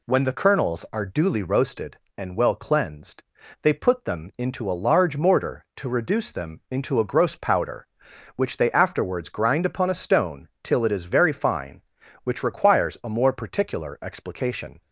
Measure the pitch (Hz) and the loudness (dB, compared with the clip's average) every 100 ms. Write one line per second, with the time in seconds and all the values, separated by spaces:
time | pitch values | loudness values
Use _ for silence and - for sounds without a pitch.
0 | - 131 131 127 196 196 98 82 - 107 | 0 0 0 2 2 4 0 -4 -6 -6
1 | 98 139 185 113 87 104 127 - 78 - | -4 0 0 0 0 0 0 -4 -10 -12
2 | _ - 92 90 120 98 - 151 92 73 | _ -10 -8 0 0 0 -2 -2 -2 -10
3 | - - _ _ - - 151 151 - 247 | -18 -20 _ _ -20 0 0 2 2 2
4 | - 85 82 - 123 127 104 90 110 165 | -4 -6 -8 -6 -6 -4 -4 -2 2 4
5 | 180 139 170 170 80 64 _ - 131 120 | 2 2 2 2 0 -8 _ -12 -4 -4
6 | 110 220 - 98 80 80 _ 131 135 127 | -2 -2 -2 -8 -8 -12 _ -6 0 0
7 | 107 147 170 - - 95 76 57 _ _ | 2 2 2 0 0 0 0 -8 _ _
8 | - - - - 131 - 120 139 180 139 | -20 -20 -16 -4 -4 2 2 4 2 0
9 | 95 90 80 - 113 147 175 - 185 175 | -2 -4 -8 -2 0 2 -2 -2 -2 -2
10 | - 180 90 71 80 _ - 135 113 101 | 2 2 2 -8 -18 _ -2 0 2 -2
11 | 87 127 175 143 135 85 69 78 _ _ | 0 2 2 2 0 -2 -6 -16 _ _
12 | - - - 120 127 - 202 151 82 - | -20 -8 -6 -2 -4 2 4 6 2 -4
13 | 113 110 131 127 110 - 196 87 76 65 | -6 2 0 0 -4 -2 -2 -2 -6 -8
14 | 95 - - - 123 117 65 - _ | -12 -10 -14 -4 -4 -4 -12 -14 _